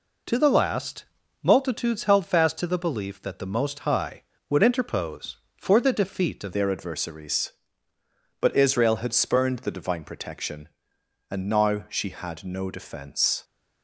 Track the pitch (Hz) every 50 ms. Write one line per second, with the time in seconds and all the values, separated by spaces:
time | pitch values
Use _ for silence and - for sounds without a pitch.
0 | _ _ _ _ _ - 226 247 302 294 240 151 98 82 90 120 - - - -
1 | - _ _ _ _ _ _ _ - 151 208 269 254 269 226 - - 233 233 -
2 | - - 202 202 180 - - 170 160 160 - - - 160 180 170 - 170 135 110
3 | 98 98 98 - - 98 92 _ 101 95 98 117 139 143 - - - 156 135 98
4 | 82 71 - - _ _ _ _ _ _ 143 147 185 247 240 - 240 - - 98
5 | 87 80 76 73 - - - _ _ _ _ _ - - 196 240 233 269 220 -
6 | 190 - - - 185 117 87 _ - 95 87 101 101 98 95 85 - 87 82 -
7 | - 87 76 78 76 76 - - - - _ _ _ _ _ _ _ _ _ _
8 | _ _ _ _ _ _ _ _ - 123 - 139 139 131 - 123 117 113 110 101
9 | 113 117 - - - - 127 127 131 131 127 120 - 104 85 92 82 92 90 82
10 | 80 - 85 - - - 80 - - - 78 76 76 - _ _ _ _ _ _
11 | _ _ _ _ _ _ 98 95 92 101 110 107 107 104 104 104 104 _ - -
12 | - 95 - - - 87 85 - - 92 90 95 95 95 - - - - - 73
13 | 69 71 - - - - - - - _ _ _ _ _ _ _